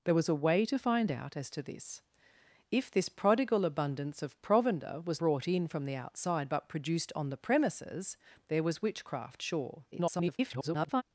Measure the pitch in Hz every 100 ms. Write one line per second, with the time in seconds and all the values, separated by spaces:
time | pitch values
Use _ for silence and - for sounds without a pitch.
0 | - 165 160 151 156 175 220 269 247 233
1 | 214 123 139 147 135 - - - - -
2 | _ _ _ _ _ _ _ 240 - 190
3 | - - 202 226 254 214 175 147 143 139
4 | 143 - 147 - - 214 240 170 98 147
5 | 170 156 165 143 165 180 165 156 139 135
6 | 123 - 180 165 131 147 - 160 143 165
7 | - - 143 135 - 285 262 - - 143
8 | 196 - - - _ 156 160 160 214 -
9 | - 135 120 - - 165 123 - - -
10 | 175 180 175 - 262 226 - 254 254 262
11 | -